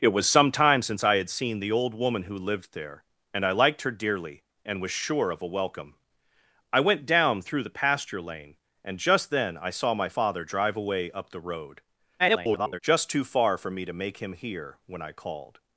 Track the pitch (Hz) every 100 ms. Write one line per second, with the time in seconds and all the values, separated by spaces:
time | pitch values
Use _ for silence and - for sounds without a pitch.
0 | 117 101 92 151 143 139 151 135 113 104
1 | 107 101 92 - 127 107 101 113 123 110
2 | 123 113 90 101 95 104 - 85 76 73
3 | _ _ _ 101 95 95 143 147 135 107
4 | 107 98 82 71 _ _ 107 98 90 -
5 | - 151 101 82 87 95 95 - 73 _
6 | _ _ _ _ _ _ _ 127 165 175
7 | 139 170 156 101 - 147 104 - 139 143
8 | - 98 85 80 73 - _ _ - 95
9 | 170 190 - 143 104 80 90 - 127 110
10 | 92 - 110 90 82 98 104 104 101 95
11 | 87 98 - 90 85 82 73 69 _ _
12 | _ _ 180 214 220 208 208 110 - 160
13 | - 151 123 131 113 92 92 92 90 87
14 | 98 - 104 87 123 90 71 - - 90
15 | 78 - 92 78 65 - _